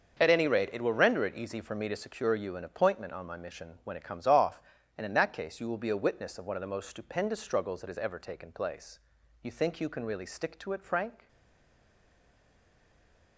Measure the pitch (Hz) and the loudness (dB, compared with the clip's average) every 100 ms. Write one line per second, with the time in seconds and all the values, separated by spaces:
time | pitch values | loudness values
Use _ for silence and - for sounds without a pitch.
0 | _ - 160 165 156 110 98 117 120 113 | _ 4 6 8 6 4 2 0 0 6
1 | 202 208 98 110 113 113 - 107 107 104 | 6 6 0 -2 -6 -6 -4 -4 -2 -4
2 | - - 117 110 101 90 85 - 185 190 | -8 -2 2 2 -2 -6 -10 4 4 4
3 | 95 92 87 85 87 - 85 85 - 87 | -8 -8 -8 -8 -10 -10 -14 -12 -8 -8
4 | - 87 117 143 92 - - _ _ - | -8 0 6 8 6 0 -20 _ _ -8
5 | 107 117 202 - 80 - 117 113 113 101 | 0 2 2 -2 -8 -6 -6 -2 0 2
6 | 113 - 92 - 92 95 95 98 - - | 2 0 -8 -8 -6 -6 -4 -6 -6 -14
7 | - 175 214 214 - 110 95 90 95 85 | -6 -2 -2 -4 0 0 0 -6 -6 -4
8 | 110 87 - 85 85 - 92 71 - - | -4 -6 -10 -10 -12 -4 -4 -4 -14 -20
9 | _ _ _ _ 120 - 160 160 156 - | _ _ _ _ -12 -2 -2 0 -6 -4
10 | 113 101 92 - 160 - 196 196 - 175 | -4 -4 -6 -6 -8 -6 -8 -8 -2 -2
11 | 220 - _ _ _ _ _ _ _ _ | -2 -10 _ _ _ _ _ _ _ _
12 | _ _ _ _ _ _ _ _ _ _ | _ _ _ _ _ _ _ _ _ _
13 | _ _ _ | _ _ _